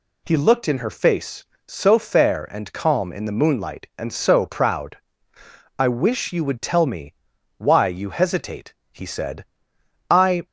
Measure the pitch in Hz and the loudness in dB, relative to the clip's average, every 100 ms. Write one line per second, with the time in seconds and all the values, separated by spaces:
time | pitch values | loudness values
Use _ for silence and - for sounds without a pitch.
0 | _ _ - 156 143 156 - 131 117 - | _ _ -2 2 4 2 2 -2 -4 2
1 | 170 95 - - _ _ _ - 190 220 | 2 2 -4 -16 _ _ _ 0 4 4
2 | - 170 123 87 78 107 104 - 160 127 | 4 2 4 0 -6 -10 -10 -2 0 0
3 | 92 85 107 104 160 131 85 71 - - | -2 -6 -4 0 2 0 -4 -10 -16 -10
4 | 113 - - 147 92 - 127 82 73 - | -8 -2 2 4 2 0 0 0 -8 -16
5 | _ _ _ _ - - _ - 131 120 | _ _ _ _ -20 -20 _ -2 0 2
6 | 180 254 - 175 143 127 - 175 151 90 | 0 -2 -6 -4 -4 -4 -2 0 0 -2
7 | 71 _ _ _ _ _ 110 156 98 90 | -10 _ _ _ _ _ 2 4 2 -2
8 | 98 - 175 175 - 76 - _ _ - | -8 -2 -2 -2 -6 -12 -14 _ _ -14
9 | 92 - 71 71 - _ _ _ _ _ | -10 -6 -6 -8 -16 _ _ _ _ _
10 | _ 180 185 180 - | _ 2 4 0 -4